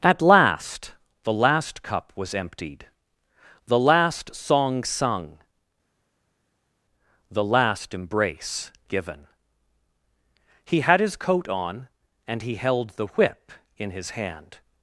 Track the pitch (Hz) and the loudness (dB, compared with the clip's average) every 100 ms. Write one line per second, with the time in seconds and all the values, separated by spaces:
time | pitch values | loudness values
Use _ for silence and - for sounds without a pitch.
0 | 185 185 165 196 127 78 - - - - | 4 4 6 8 6 0 -10 -14 -16 -20
1 | _ _ - 107 123 151 - - - 98 | _ _ -4 2 4 2 -2 -12 -6 -6
2 | _ - 95 98 87 - 80 71 - _ | _ -10 -6 -6 -6 -10 -14 -14 -20 _
3 | _ _ _ _ - _ - 120 131 165 | _ _ _ _ -20 _ 0 4 6 6
4 | 170 - - - - 143 135 127 120 - | 4 -2 -14 -14 0 2 2 -2 -4 -2
5 | 131 101 78 - _ _ _ _ _ _ | -2 -2 -6 -16 _ _ _ _ _ _
6 | _ _ _ _ _ _ _ _ _ _ | _ _ _ _ _ _ _ _ _ _
7 | _ _ _ 104 104 123 117 101 - 92 | _ _ _ -2 2 2 2 -2 -8 -12
8 | 90 107 101 71 - - - _ _ 95 | -4 -2 -2 -2 -10 -10 -12 _ _ -6
9 | 87 73 71 _ _ _ _ _ _ _ | -6 -16 -20 _ _ _ _ _ _ _
10 | _ _ _ _ _ _ - 170 127 185 | _ _ _ _ _ _ -2 0 4 4
11 | 214 - - 185 165 95 87 104 131 _ | 2 -4 -2 -2 -2 -4 -4 -8 -14 _
12 | _ _ - 113 117 104 127 123 113 - | _ _ -8 -8 -6 -4 -2 -2 -4 -8
13 | 107 - 190 - _ - _ _ 104 92 | -4 2 0 0 _ -20 _ _ -10 -8
14 | 90 - 98 80 76 - _ _ | -10 -8 -8 -10 -18 -20 _ _